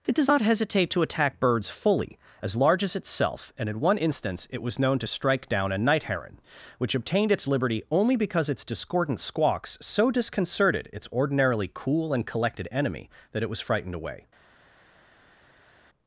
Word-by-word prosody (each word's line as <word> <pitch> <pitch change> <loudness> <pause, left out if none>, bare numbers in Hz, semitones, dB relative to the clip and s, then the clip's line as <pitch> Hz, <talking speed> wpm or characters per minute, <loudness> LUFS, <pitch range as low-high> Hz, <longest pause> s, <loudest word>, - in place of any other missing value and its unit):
It - - +1
does 300 -3 +4
not 290 -1 +5
hesitate 215 -5 +3
to 175 -2 +2
attack 145 -3 0
birds 120 -5 +2
fully - - -1 0.2
as 100 - -2
large 165 - +4
as 190 - +1
itself 195 - -1
and 110 - -4
in 105 +1 -6
one 210 - +3
instance 145 - -2
it 125 - -7
was 120 +2 -5
known 135 0 +2
to 110 - -5
strike 135 +3 0
down 95 -1 -1
a 95 - -1
night 145 +8 +2
heron, 95 -6 -7 0.4
which 125 0 -1
obtained 195 - +1
its 190 - +2
liberty 130 -5 0
only 215 +11 +3
because 175 -8 0
its 110 -8 -3
discordant 145 - -1
squawks - - +1
so 225 +6 +3
disconcerted 200 -5 +1
its 105 - -8
ordinarily 130 -7 +1
cool 155 +3 -2
and 120 -4 -1
collected 115 0 -3
enemy - - -3 0.2
that - - -4
it - - -2
was - - -2
frightened 90 0 -3
away. 80 -1 -10
140 Hz, 175 wpm, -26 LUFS, 115-190 Hz, 0.4 s, not